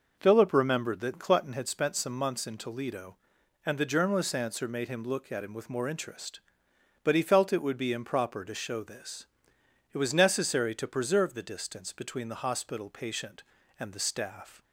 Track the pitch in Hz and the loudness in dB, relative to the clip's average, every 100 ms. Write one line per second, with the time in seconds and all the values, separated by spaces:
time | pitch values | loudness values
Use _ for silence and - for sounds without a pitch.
0 | _ _ 190 220 196 147 131 123 120 98 | _ _ 8 8 8 6 6 2 0 -2
1 | 123 - - 180 160 131 117 - 147 - | -6 -6 4 4 4 -8 -8 -4 -2 -2
2 | 135 123 135 127 - 110 - 117 135 101 | -6 -2 -4 -4 -8 -10 -10 -6 -8 -8
3 | 92 - _ _ _ _ - 139 143 147 | -14 -20 _ _ _ _ -4 -2 0 2
4 | 185 196 - 135 117 - 120 120 117 120 | 2 2 0 -2 -4 -4 -6 -4 -6 -6
5 | 117 131 - 107 101 110 - 123 127 160 | -4 -6 -4 -8 -8 -12 -8 -4 -4 -6
6 | - - - - _ _ _ _ _ _ | -10 -12 -14 -16 _ _ _ _ _ _
7 | 147 156 160 196 190 180 139 127 127 120 | 4 4 8 6 6 2 0 0 -2 -2
8 | 117 139 120 107 95 104 - 117 101 - | 0 0 0 -4 -8 -8 -6 -6 -8 -14
9 | - - - _ _ _ _ _ _ 139 | -14 -16 -18 _ _ _ _ _ _ -2
10 | 135 156 190 196 170 139 117 113 - 135 | 2 6 6 4 0 0 -2 -4 -4 -2
11 | 123 202 175 120 101 95 - 101 92 - | 2 2 2 -4 -10 -10 -10 -10 -14 -12
12 | 123 131 113 110 131 120 - 120 101 - | -8 -8 -8 -4 -4 -4 -6 -10 -10 -8
13 | 117 - 107 - - _ _ _ 110 98 | -6 -6 -10 -16 -20 _ _ _ -12 -4
14 | - - 101 95 - - _ | -4 -4 -6 -8 -20 -20 _